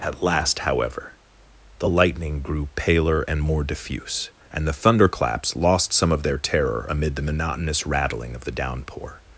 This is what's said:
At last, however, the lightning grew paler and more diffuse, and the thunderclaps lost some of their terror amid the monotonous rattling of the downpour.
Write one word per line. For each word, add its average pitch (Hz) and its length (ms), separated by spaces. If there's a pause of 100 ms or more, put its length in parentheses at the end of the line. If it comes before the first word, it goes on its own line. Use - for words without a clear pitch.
At 78 220
last, 82 360
however, 60 540 (640)
the 87 120
lightning 85 520
grew 73 340
paler 80 520
and 76 120
more 78 240
diffuse, - 680 (200)
and 78 160
the 78 60
thunderclaps 95 800
lost 87 380
some 85 180
of 76 120
their 71 160
terror 62 500
amid 76 280
the 71 60
monotonous 78 640
rattling 65 480
of 60 120
the - 80
downpour. 64 680 (160)